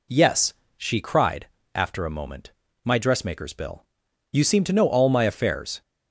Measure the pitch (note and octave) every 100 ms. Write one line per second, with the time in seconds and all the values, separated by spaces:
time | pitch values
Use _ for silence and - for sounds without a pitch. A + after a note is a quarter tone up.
0 | _ B2+ E3 - - _ _ _ - A2+
1 | - D#3 G#2+ D2 - _ _ - F#2 -
2 | E2 D2+ C#2 C2+ - _ _ _ A#2 B2
3 | B2 B2+ F#2+ D#2 D2 - C#2+ - _ _
4 | _ _ _ C#3 D3 G#3 F3+ G3 G#3+ B2+
5 | C3 B2+ A2 - A2 C#2 - - _ _
6 | _